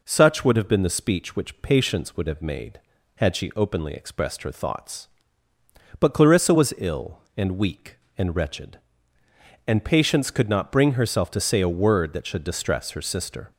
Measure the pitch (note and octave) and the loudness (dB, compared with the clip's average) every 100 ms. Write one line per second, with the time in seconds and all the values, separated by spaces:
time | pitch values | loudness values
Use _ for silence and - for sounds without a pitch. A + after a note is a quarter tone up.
0 | - - D#3 - C3 A2+ G2 G2+ F#2 - | -4 4 4 6 2 2 2 2 2 -2
1 | - F2+ - - - - - C3+ A#2 - | -2 -2 -4 -8 -10 -12 2 2 2 -4
2 | - - D#2+ D2+ D#2+ C2+ A1+ - _ _ | -6 -6 -6 -4 -6 -8 -10 -16 _ _
3 | _ _ G2 - F#2 - G#2 E2+ D2+ - | _ _ 0 0 -6 -2 -2 -2 -6 -10
4 | - - C#2+ - D2+ - D2 - - - | -10 -4 -4 -4 -12 -6 -6 -6 -10 -16
5 | - _ _ _ _ _ _ _ _ - | -16 _ _ _ _ _ _ _ _ 0
6 | D#3 - D3+ F3 - E3 C#3+ - F#2 C#2+ | 0 6 6 6 6 4 2 -2 -4 -4
7 | E2 - _ - F#2+ F#2 G2+ D2 - _ | -8 -16 _ -4 -4 0 -2 -4 -20 _
8 | _ - F#2 E2+ D#2 - - - _ _ | _ -4 -4 -2 -4 -8 -16 -20 _ _
9 | _ _ _ _ - _ - A2 - D#3+ | _ _ _ _ -20 _ -2 -2 2 2
10 | D3+ D3+ C3 - G#2 G2+ - C3+ C#3+ B2 | 2 0 0 -2 0 0 0 2 2 2
11 | A#2 - F2 G2+ - G#2+ F2+ F2 G#2 G2+ | -2 -2 -2 -4 -2 0 0 2 2 2
12 | D#2 - - F2+ D#2+ - - C#2 - - | 0 -6 -8 -6 -6 -6 -4 -4 -4 -10
13 | - F#2+ - A#1+ - | -6 -6 -8 -12 -16